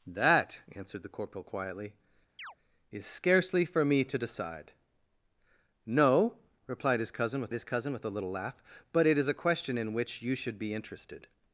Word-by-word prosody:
"That," - - +4
answered - - -12
the - - -14
corporal - - -9
quietly, 100 +2 -8 1.0
"is 105 -1 -10
scarcely 185 0 +3
for 160 -2 +1
me 140 -2 +4
to 135 - -4
decide." 85 -10 -8 1.1
"No," 150 - +5 0.3
replied 125 -1 0
his 115 - -5
cousin 125 +3 -2
with 115 -1 -6
his 120 - -6
cousin 130 +3 -3
with 115 -3 -8
a 110 - -3
little 100 -2 -5
laugh, 95 0 -7 0.3
"but 165 -1 +5
it 155 -1 +6
is 145 -1 +2
a 145 - -1
question 170 -8 0
in 110 -1 -4
which 120 0 -3
you 125 +3 -1
should 120 -5 -6
be 105 -1 -5
interested." 110 - -11
120 Hz, 170 wpm, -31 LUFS, 110-145 Hz, 1.1 s, it